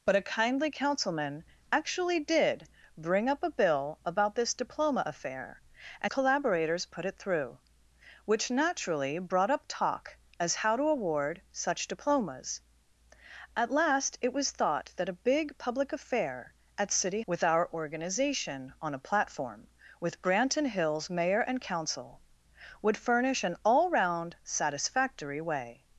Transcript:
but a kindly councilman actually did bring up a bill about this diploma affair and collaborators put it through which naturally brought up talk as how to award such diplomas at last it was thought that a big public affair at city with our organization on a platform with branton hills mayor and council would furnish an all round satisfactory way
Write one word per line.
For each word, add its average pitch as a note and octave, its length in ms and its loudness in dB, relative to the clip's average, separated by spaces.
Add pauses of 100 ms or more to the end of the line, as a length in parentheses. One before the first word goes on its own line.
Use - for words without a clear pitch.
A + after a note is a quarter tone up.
but G3 120 4
a G3 60 4
kindly C4 500 0
councilman E3 720 -2 (280)
actually F4 500 0
did C4 460 2 (300)
bring F#3 320 2
up C#4+ 140 0
a F4 80 -2
bill D3+ 520 2
about G#3 300 0
this A#3+ 220 -2
diploma B3+ 500 0
affair C3 560 -8 (400)
and G#3 100 -2
collaborators G#3 800 2
put - 180 -10
it G3 120 -4
through D3 420 -2 (680)
which G#3+ 240 2
naturally F3+ 720 0
brought F#3 320 2
up D4 160 0
talk - 500 -2 (220)
as E3+ 160 0
how A3 220 2
to C#4 80 0
award F3 680 0
such - 380 -4
diplomas G3 720 -2 (960)
at A#3 160 2
last C#4+ 480 2
it B3 120 0
was - 200 -2
thought D#3 420 0
that F3+ 140 -2
a F3+ 160 -10
big C#4+ 340 2
public C4 320 -2
affair E3 640 -4 (240)
at G3+ 140 0
city G3+ 340 -2
with F3 160 -2
our E3+ 300 4
organization D#3+ 1120 -4
on D3+ 120 -4
a C3+ 120 -10
platform B2+ 640 -2 (300)
with E3+ 220 -4
branton C4 480 2
hills D#3 400 0
mayor F3+ 320 2
and B3+ 220 -2
council D#3 580 -6 (640)
would G#3 160 2
furnish B3 460 2
an F3 200 -2
all C#4 240 6
round F3 560 0
satisfactory D3 960 -2
way C3+ 460 -6 (120)